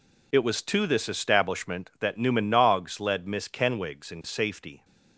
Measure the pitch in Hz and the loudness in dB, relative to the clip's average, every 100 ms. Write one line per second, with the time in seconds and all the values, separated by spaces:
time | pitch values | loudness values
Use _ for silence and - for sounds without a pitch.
0 | _ _ _ 139 117 107 - 202 202 123 | _ _ _ 2 2 -4 -2 -2 2 0
1 | - 92 - 104 90 90 - 90 92 _ | -2 -6 4 4 4 -4 -6 -8 -8 _
2 | 104 104 123 120 104 117 123 95 87 - | -4 0 0 2 4 4 6 4 -2 -4
3 | 104 98 90 101 - - 123 117 85 71 | -2 -2 -2 -6 -6 -2 0 0 -6 -8
4 | - 85 - - 107 92 80 69 _ _ | -14 -12 -10 -4 -4 -4 -16 -18 _ _
5 | _ | _